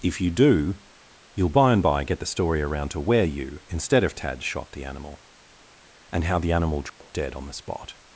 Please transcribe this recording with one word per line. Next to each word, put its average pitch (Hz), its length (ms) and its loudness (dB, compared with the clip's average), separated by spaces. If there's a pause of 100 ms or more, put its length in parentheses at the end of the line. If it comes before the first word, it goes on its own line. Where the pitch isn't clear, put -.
If 90 180 -2
you 90 120 2
do, 98 460 4 (580)
you'll 92 140 2
by 131 240 6
and 101 100 4
by 71 200 2
get - 160 -4
the - 60 -10
story 82 360 0
around 73 280 -4
to 87 100 -6
where 101 260 2
you, 69 420 -6
instead 101 360 0
of 82 120 -2
Tad, 65 260 -8
shot - 300 -8
the 71 120 -12
animal, 69 380 -12 (920)
and 87 120 0
how 87 160 2
the 85 120 0
animal 82 300 2
dropped - 340 -16
dead 67 200 -6
on 67 100 -12
the 71 80 -12
spot." - 420 -12 (200)